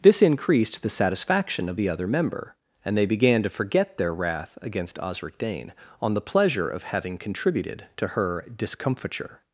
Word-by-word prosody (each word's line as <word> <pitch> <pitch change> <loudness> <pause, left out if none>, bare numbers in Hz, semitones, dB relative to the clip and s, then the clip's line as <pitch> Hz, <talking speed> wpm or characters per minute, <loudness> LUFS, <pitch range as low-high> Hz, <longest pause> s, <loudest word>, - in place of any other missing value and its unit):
This 205 +2 +9
increased 135 - +4
the 110 - -1
satisfaction 100 - +1
of 90 - -6
the 100 -3 +1
other 90 +2 -3
member, - - -1 0.3
and 100 +2 0
they 105 -1 +5
began 115 +2 +5
to 100 - -1
forget 190 - 0
their 85 -1 0
wrath 85 -2 -4
against 90 -7 -6
Osric - - -7
Dane - - -5 0.3
on 110 - 0
the 105 - 0
pleasure 195 - +3
of - - -7
having 90 -1 -4
contributed 100 +1 -2
to - - -1
her 85 -1 -2
discomfiture. 130 +3 -4
105 Hz, 170 wpm, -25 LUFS, 90-130 Hz, 0.3 s, This